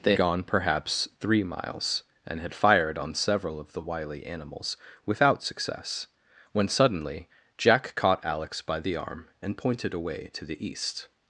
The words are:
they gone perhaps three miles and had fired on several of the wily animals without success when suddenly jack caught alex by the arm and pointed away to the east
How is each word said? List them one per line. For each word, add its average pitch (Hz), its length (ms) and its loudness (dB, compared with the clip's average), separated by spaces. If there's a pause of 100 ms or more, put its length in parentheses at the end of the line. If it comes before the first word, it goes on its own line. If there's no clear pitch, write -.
they 101 120 6
gone 90 280 2
perhaps 87 680 0 (120)
three 107 220 4
miles - 600 -6 (240)
and 80 120 -6
had 82 140 -6
fired 82 460 4
on 76 160 -6
several 87 440 0
of 71 140 -12
the 87 80 -4
wily 78 460 -6
animals 78 500 -8 (300)
without 135 360 4
success - 640 -8 (460)
when 101 160 2
suddenly 82 600 0 (280)
jack - 380 4
caught 95 300 4
alex 78 360 -4
by 80 180 -2
the 85 180 -2
arm - 300 -8 (140)
and 98 160 -4
pointed 117 380 -2
away 78 380 -6
to - 120 -12
the 76 200 -6
east - 420 -8 (220)